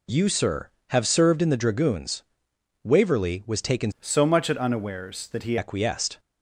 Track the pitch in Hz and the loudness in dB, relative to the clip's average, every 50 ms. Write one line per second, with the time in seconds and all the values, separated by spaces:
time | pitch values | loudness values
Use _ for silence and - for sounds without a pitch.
0 | _ - 110 151 196 202 - - - 101 78 - - - _ _ _ _ - 127 | _ -2 0 0 2 2 0 0 0 0 -2 -4 -8 -12 _ _ _ _ 0 0
1 | 107 - - - 165 165 165 151 175 160 139 117 120 117 101 113 165 151 104 80 | 2 2 4 4 4 4 4 2 2 0 2 2 0 0 0 2 0 0 0 -2
2 | 67 - - - _ _ _ _ _ _ _ _ _ _ _ _ _ 104 131 185 | -6 -8 -10 -10 _ _ _ _ _ _ _ _ _ _ _ _ _ 4 4 4
3 | 226 185 151 107 92 87 90 92 104 - 110 - - - 131 117 - 107 - _ | 4 4 2 0 0 -2 -4 -4 -4 -6 -6 -4 -2 -2 -2 -2 -2 -4 -6 _
4 | - - - 151 147 160 165 170 - - 143 123 127 123 120 113 101 104 95 92 | -8 -2 2 2 4 4 4 2 2 0 -2 0 0 0 0 -2 -4 -6 -8 -8
5 | 92 92 - - - - - 117 104 113 117 107 92 - - 98 104 117 - - | -10 -12 -12 -14 -12 -8 -8 -6 -4 -2 -2 -2 -2 -4 -4 -2 -2 -2 -2 -4
6 | - - - _ _ _ _ _ | -6 -8 -8 _ _ _ _ _